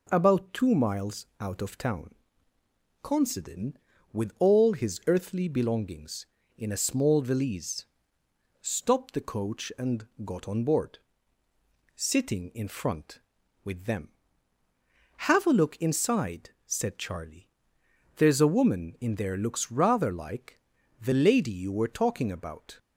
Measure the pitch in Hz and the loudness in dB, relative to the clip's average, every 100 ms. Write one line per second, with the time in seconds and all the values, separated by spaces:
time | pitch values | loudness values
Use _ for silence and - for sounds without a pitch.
0 | - 185 190 190 190 - 254 185 113 98 | 0 4 4 4 -2 0 4 4 4 0
1 | 98 - - _ 101 95 98 - 127 90 | -4 -8 -16 _ -8 -6 -8 -4 -4 -4
2 | 80 _ _ _ _ _ _ _ _ _ | -10 _ _ _ _ _ _ _ _ _
3 | - 294 262 - 78 87 120 - _ _ | -4 0 0 -2 -10 -8 -8 -8 _ _
4 | _ 104 110 _ 185 208 226 170 110 90 | _ -4 -4 _ 6 6 6 2 -2 -2
5 | - 180 - 185 180 131 117 113 95 78 | 0 0 0 -4 -2 0 0 0 -4 -10
6 | 76 - - _ _ _ 107 101 - 131 | -12 -14 -16 _ _ _ -6 -4 -2 2
7 | 143 151 123 131 135 92 - - - _ | 4 4 2 0 0 -4 -8 -10 -12 _
8 | _ _ _ _ _ _ - - - 254 | _ _ _ _ _ _ -6 -4 2 0
9 | 254 143 - 107 101 110 - - 127 117 | 0 -8 -6 -6 -6 -6 -10 -6 -4 -4
10 | 110 - 98 90 98 104 127 151 - - | -6 -14 -10 -8 -4 -2 2 0 0 -14
11 | _ _ _ _ _ _ _ _ _ - | _ _ _ _ _ _ _ _ _ -8
12 | - 269 262 95 87 117 104 - 123 82 | -2 -2 -2 -6 -6 -8 -8 -4 -4 -4
13 | - - _ _ _ _ 98 90 101 104 | -10 -20 _ _ _ _ -10 -8 -4 -4
14 | - _ _ _ _ _ _ _ _ _ | -6 _ _ _ _ _ _ _ _ _
15 | _ - - 359 359 240 151 - 165 156 | _ -8 2 2 4 4 4 0 -2 0
16 | - 233 101 85 - _ _ - 107 - | 0 0 -2 -6 -14 _ _ -4 -4 -6
17 | - 90 80 80 _ _ _ _ _ _ | -8 -8 -10 -16 _ _ _ _ _ _
18 | _ - 156 135 151 202 247 95 82 - | _ 4 4 6 4 6 4 2 -4 -6
19 | 120 107 98 95 113 - - 117 185 240 | -4 -2 -2 -2 -4 -4 -6 0 2 2
20 | 131 87 78 95 - _ _ _ _ _ | 0 -4 -8 -10 -12 _ _ _ _ _
21 | 113 135 165 262 135 90 95 98 117 - | 0 4 6 4 2 -4 -4 -2 -2 0
22 | 233 233 117 87 82 76 - - _ | -2 0 -4 -4 -10 -12 -18 -20 _